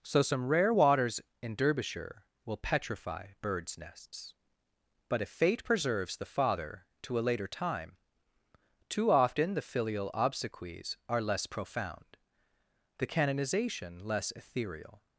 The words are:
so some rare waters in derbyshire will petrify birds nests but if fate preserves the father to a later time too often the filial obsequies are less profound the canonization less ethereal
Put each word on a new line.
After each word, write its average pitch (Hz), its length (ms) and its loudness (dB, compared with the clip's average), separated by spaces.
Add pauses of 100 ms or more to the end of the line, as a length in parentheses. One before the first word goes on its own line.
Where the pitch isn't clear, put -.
so 143 200 4
some 127 240 0
rare 175 260 4
waters 139 480 4 (220)
in 113 140 -6
derbyshire 131 680 -2 (220)
will 107 120 -4
petrify 95 720 -4 (140)
birds 92 360 -4
nests - 560 -16 (760)
but 113 120 0
if - 80 -4
fate 190 340 2
preserves 131 540 -2
the - 80 -8
father 95 600 -2 (180)
to 120 160 -2
a 117 60 -2
later 117 220 0
time 92 500 -6 (920)
too 214 240 2
often 151 440 4
the 147 60 0
filial 107 520 0
obsequies 101 840 -2 (140)
are 117 120 2
less 104 240 0
profound - 720 -8 (840)
the 139 80 0
canonization 139 920 0
less 104 320 -2
ethereal 90 680 -6 (160)